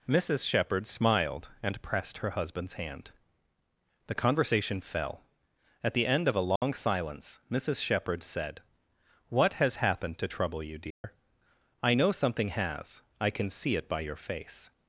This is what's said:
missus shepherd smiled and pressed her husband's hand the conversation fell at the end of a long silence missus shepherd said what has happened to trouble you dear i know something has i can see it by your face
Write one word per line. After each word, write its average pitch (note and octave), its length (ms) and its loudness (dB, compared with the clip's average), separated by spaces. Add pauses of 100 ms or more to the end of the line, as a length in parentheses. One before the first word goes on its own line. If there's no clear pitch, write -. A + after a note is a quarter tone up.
missus D3 360 2
shepherd G2 440 2
smiled F2+ 600 2 (120)
and G2 220 -4
pressed - 340 -4
her G#2 140 -2
husband's F2 420 -4
hand - 380 -8 (960)
the A2+ 80 -4
conversation A#2+ 680 2
fell - 400 -4 (640)
at A#2 100 0
the A#2 140 2
end D3+ 220 4
of A2 60 0
a F#2 120 2
long B2 260 2
silence F2 680 -2 (100)
missus C3 320 -2
shepherd F2+ 420 0
said - 380 -4 (680)
what C#3+ 280 4
has C3 280 0
happened F2 360 0
to F#2+ 100 -2
trouble E2 340 -2
you D#2 160 -8
dear - 360 -12 (680)
i A#2+ 140 4
know D3 180 6
something A#2 380 0
has F2 540 -4 (180)
i G#2 100 2
can G#2 180 -2
see A2+ 280 0
it D#2 100 -4
by D#2+ 140 -2
your D2+ 160 -4
face - 520 -10 (200)